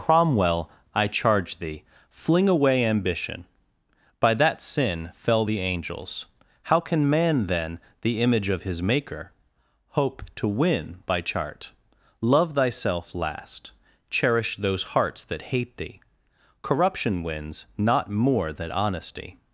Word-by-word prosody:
Cromwell, 105 - +4 0.3
I 105 -1 +4
charge 105 -4 +1
thee, 75 -2 -8 0.3
fling 180 +4 +2
away 140 -8 +5
ambition: 105 -6 -1 0.7
By - - +5
that - - +3
sin 85 0 -1
fell 110 -1 +2
the 110 -1 -1
angels; 90 -4 -4 0.4
how 160 +1 +4
can 160 -4 +1
man, 155 - +3
then, 85 -2 -3 0.2
The 115 0 -1
image 115 -5 +3
of 95 -3 -1
his 90 -3 -4
Maker, 125 +10 -2 0.6
hope - - -1
to - - -2
win 105 - 0
by 90 -2 +1
'chart? 85 - -5 0.5
Love 145 +7 +4
thyself 120 -10 0
last: - - -7 0.4
cherish 115 -1 +2
those 95 -1 -1
hearts - - +1
that - - -6
hate 125 -1 -2
thee: - - -10 0.6
Corruption 125 - +1
wins 75 -2 -7
not 105 +1 +2
more 105 - +1
than 80 +2 -8
honesty. 100 -4 -4
105 Hz, 130 wpm, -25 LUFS, 90-130 Hz, 0.7 s, away